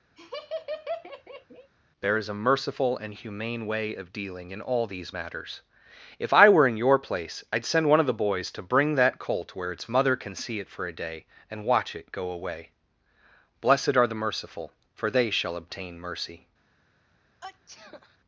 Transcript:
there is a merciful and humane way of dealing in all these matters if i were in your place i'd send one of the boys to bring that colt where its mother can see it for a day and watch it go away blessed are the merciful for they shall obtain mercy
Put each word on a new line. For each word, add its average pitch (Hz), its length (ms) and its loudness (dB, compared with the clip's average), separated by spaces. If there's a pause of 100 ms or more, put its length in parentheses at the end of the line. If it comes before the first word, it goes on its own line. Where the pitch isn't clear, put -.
(2000)
there 104 160 0
is 107 120 -4
a 104 60 -6
merciful 127 640 0
and 107 180 -10
humane 113 520 -8
way 107 280 -2
of 95 180 -12
dealing 92 380 -10
in 98 100 -10
all 120 260 -2
these 92 280 -10
matters 85 500 -10 (560)
if - 140 -2
i 190 160 10
were 165 180 8
in 117 100 2
your 131 220 6
place 90 540 -6
i'd 120 120 -2
send 160 240 2
one 151 120 8
of 151 60 2
the 123 80 2
boys 101 380 0
to 104 100 -10
bring 143 340 2
that 131 220 4
colt 95 360 -4
where 90 180 -4
its - 160 -10
mother 127 280 2
can 98 180 -10
see 110 240 -6
it 95 100 -8
for 92 180 -8
a 85 80 -8
day 82 320 -8 (240)
and 107 140 -8
watch 113 300 0
it - 180 -12
go 92 180 -4
away 85 400 -8 (920)
blessed 135 360 4
are 123 100 6
the 110 80 -6
merciful 101 580 -6 (220)
for 107 160 -2
they 120 200 2
shall 87 260 -2
obtain 85 420 -10
mercy 85 500 -10 (1800)